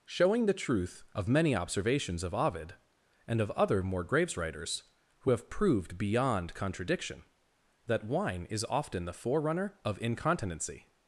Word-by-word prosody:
Showing 205 +7 +4
the 195 - +5
truth 110 - -2
of - - -4
many 145 +2 +5
observations 95 - 0
of 90 - -5
Ovid, - - -1 0.5
and 115 -1 +1
of 105 - -1
other 200 - +3
more 95 -1 -2
graves 165 - +2
writers, 80 -4 -3 0.4
who - - +2
have - - +3
proved 90 -1 +1
beyond 105 -4 +1
contradiction, 95 -2 -3 0.6
that - - 0
wine 90 -1 -1
is 110 +1 -2
often 105 -11 -2
the 85 - -6
forerunner 160 - -1
of 105 -4 -2
incontinency. 115 - -2
110 Hz, 145 wpm, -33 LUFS, -, 0.6 s, the